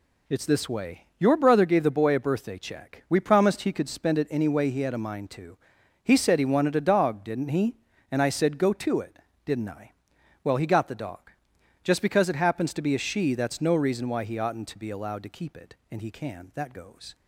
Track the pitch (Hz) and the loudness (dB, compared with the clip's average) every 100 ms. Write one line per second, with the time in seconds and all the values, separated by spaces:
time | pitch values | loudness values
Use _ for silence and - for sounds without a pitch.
0 | _ _ _ 135 - 147 - 113 90 87 | _ _ _ -4 0 0 0 -8 -8 -14
1 | _ _ 190 320 262 226 175 170 151 139 | _ _ 2 6 6 6 6 4 2 2
2 | 151 143 139 135 - 95 - 78 - - | 2 2 -2 -4 -6 -14 -12 -14 -16 -20
3 | _ 180 - 208 202 - 196 190 147 - | _ 0 6 6 6 2 -4 -4 -6 -4
4 | 165 156 151 151 151 147 143 127 135 120 | 0 0 0 0 0 2 0 -2 -4 -4
5 | 110 104 101 - 87 87 _ _ _ _ | -6 -8 -12 -16 -18 -20 _ _ _ _
6 | - 262 - 165 135 139 147 151 147 202 | 4 4 6 4 4 2 2 2 2 4
7 | 139 104 101 113 143 160 220 - _ _ | 2 -2 -8 -6 -2 0 0 -4 _ _
8 | _ 135 139 - 151 143 185 208 320 185 | _ 0 0 2 -2 2 0 0 -2 -2
9 | 87 _ _ _ - 131 104 80 - _ | -4 _ _ _ -6 -4 -4 -10 -20 _
10 | _ _ _ _ 147 131 156 175 - 117 | _ _ _ _ -2 -2 2 2 0 -8
11 | 101 - - _ _ _ _ _ - 180 | -10 -14 -20 _ _ _ _ _ 0 0
12 | 208 202 185 151 175 - 165 - 147 135 | 2 2 2 2 0 0 -4 -2 -2 -2
13 | - 208 160 123 120 - 160 170 139 120 | -2 -2 -2 -2 -4 -2 0 0 0 -2
14 | 123 117 107 113 113 113 104 101 107 101 | -6 -6 -6 -6 -6 -6 -12 -12 -10 -8
15 | 107 104 101 - 160 85 - - _ 113 | -8 -10 -12 -12 -14 -14 -20 -20 _ -12
16 | 110 - 147 90 92 - 139 95 90 - | -12 -10 -12 -12 -14 -12 -10 -12 -18 -20
17 | - - | -20 -20